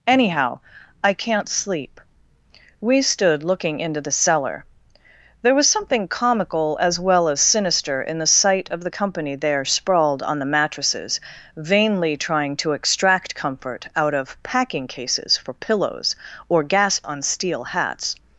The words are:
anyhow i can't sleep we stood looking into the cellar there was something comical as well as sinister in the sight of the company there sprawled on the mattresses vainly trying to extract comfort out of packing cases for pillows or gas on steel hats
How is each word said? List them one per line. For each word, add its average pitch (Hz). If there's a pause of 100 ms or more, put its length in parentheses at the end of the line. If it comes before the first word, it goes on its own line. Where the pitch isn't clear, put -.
anyhow 170 (460)
i 202
can't 214
sleep - (800)
we 262
stood 160
looking 170
into 156
the 143
cellar 139 (760)
there 247
was 285
something 254
comical 170
as 175
well 180
as 143
sinister 165
in 160
the 160
sight 190
of 170
the 180
company 170
there 143
sprawled 151
on 147
the 135
mattresses 143 (380)
vainly 180
trying 143
to 156
extract 185
comfort 135
out 151
of 135
packing 214
cases -
for -
pillows - (320)
or 165
gas 196
on 143
steel 147
hats 131 (240)